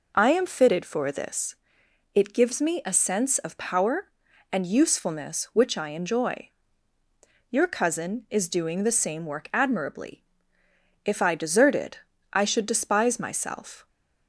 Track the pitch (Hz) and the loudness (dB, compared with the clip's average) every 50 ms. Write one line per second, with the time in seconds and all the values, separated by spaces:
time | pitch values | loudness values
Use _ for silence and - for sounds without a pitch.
0 | _ _ - 196 208 247 320 370 370 349 - - 254 247 180 175 - - - 160 | _ _ 0 2 4 4 4 2 0 -4 2 4 6 6 6 2 -2 -6 -4 -4
1 | 139 139 143 - - - - - - - - _ _ _ _ _ _ _ _ _ | -4 -2 -4 -6 -8 -6 -6 -6 -6 -6 -10 _ _ _ _ _ _ _ _ _
2 | _ _ _ 202 196 202 - - 240 240 247 - 294 320 339 - - 190 180 - | _ _ _ 2 2 2 2 2 2 2 2 -2 -2 -2 -2 -4 -4 0 0 2
3 | - - 185 202 254 269 - - - 165 - - - - 180 180 190 220 277 370 | 2 2 0 -2 0 0 -2 -2 -4 -8 -12 -10 -10 -2 0 2 2 2 0 -2
4 | 403 _ _ _ _ _ _ _ _ _ - 190 185 170 196 262 320 - - - | -6 _ _ _ _ _ _ _ _ _ -2 -2 -2 2 4 4 4 4 2 -2
5 | - 180 156 151 139 156 156 - - - _ 208 254 247 - 185 156 147 147 165 | -2 -6 -6 -6 -8 -8 -8 -8 -8 -2 _ 0 2 2 0 -6 -6 -8 -6 -8
6 | 180 170 226 240 247 190 - - - _ _ _ _ _ _ _ _ _ _ _ | -4 -2 -2 -2 -2 -2 -4 -8 -12 _ _ _ _ _ _ _ _ _ _ _
7 | _ _ _ _ _ _ _ _ _ _ - 262 349 349 - - 190 170 160 165 | _ _ _ _ _ _ _ _ _ _ 0 0 0 0 0 -2 -2 0 0 -2
8 | 165 180 208 247 - _ - 214 180 170 - 175 165 160 165 185 202 233 226 - | -6 -6 -6 -8 -8 _ -2 -2 -2 0 -2 -2 -2 -2 -4 -2 0 0 0 0
9 | - 180 156 160 170 156 143 151 _ - - 226 269 269 247 180 143 - - - | -2 -2 -4 -8 -8 -8 -8 -8 _ -4 0 0 2 2 0 -2 -2 -6 -8 -10
10 | 78 - - _ _ _ _ _ _ _ _ _ _ _ _ _ _ _ _ _ | -14 -14 -14 _ _ _ _ _ _ _ _ _ _ _ _ _ _ _ _ _
11 | _ - 208 - 202 180 165 156 160 156 165 214 269 294 - 139 73 - - - | _ -2 0 2 2 0 2 0 -4 0 6 6 6 6 6 2 -4 -6 -12 -18
12 | _ _ _ _ _ _ - 190 208 208 - 247 202 214 233 - - _ 208 208 | _ _ _ _ _ _ -2 0 0 2 0 0 0 0 -2 -4 0 _ 2 2
13 | 226 247 233 - 165 104 - - - - - - - - - - - _ _ _ | 2 2 0 -2 -6 -6 -6 -6 -6 -6 -8 -10 -12 -16 -20 -20 -20 _ _ _
14 | _ _ _ _ _ | _ _ _ _ _